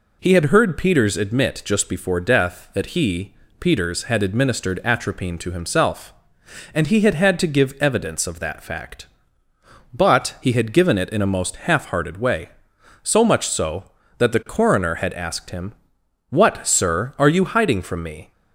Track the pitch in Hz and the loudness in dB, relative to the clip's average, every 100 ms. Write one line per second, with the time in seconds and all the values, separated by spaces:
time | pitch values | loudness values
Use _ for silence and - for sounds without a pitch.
0 | _ _ 180 185 147 202 226 147 185 165 | _ _ 4 4 6 4 4 0 2 4
1 | 104 98 101 123 107 - - 101 - 92 | 2 0 -2 0 -2 -4 -2 -2 -2 -6
2 | - 87 90 123 90 - - 98 - 180 | -4 -4 2 2 2 -4 -8 -6 -4 -2
3 | 123 87 101 _ _ _ 180 135 85 85 | -2 -2 -8 _ _ _ 0 0 0 -6
4 | - 113 98 110 135 113 - 92 117 113 | -2 -2 0 0 0 0 -4 -4 -2 -2
5 | - - 90 85 90 87 82 160 127 78 | -2 -6 -8 -8 -8 -8 -2 0 0 -2
6 | - _ _ _ _ - - 156 151 214 | -16 _ _ _ _ -20 -6 -2 2 4
7 | 208 156 196 185 170 143 135 - 147 117 | 4 2 0 2 0 2 0 0 -2 -2
8 | 82 80 - 82 78 76 - 82 62 - | -6 -6 -8 -6 -8 -10 -10 -12 -12 -18
9 | - _ _ _ _ _ _ - _ 120 | -20 _ _ _ _ _ _ -20 _ 0
10 | 190 127 - - 131 120 117 160 180 104 | 4 4 0 -4 0 0 2 2 4 2
11 | 92 107 98 92 92 - - 147 - 90 | 0 -2 0 0 -4 -6 -2 -2 0 -6
12 | 82 90 123 87 - _ _ _ _ _ | -6 -4 -4 -4 -6 _ _ _ _ _
13 | - 214 226 127 - - 80 85 - _ | 0 2 4 2 0 -4 -4 -6 -12 _
14 | _ _ 120 110 - - 226 123 87 82 | _ _ 0 0 -2 0 2 2 0 -2
15 | 92 85 85 - - 90 95 - _ _ | -4 -4 -8 -8 -10 -10 -10 -14 _ _
16 | _ _ _ 135 214 - - - 92 82 | _ _ _ 2 2 0 -4 0 0 0
17 | 123 - 147 175 185 226 214 101 - 85 | -4 2 2 4 0 0 0 -2 -4 -8
18 | 82 78 - _ _ | -8 -12 -20 _ _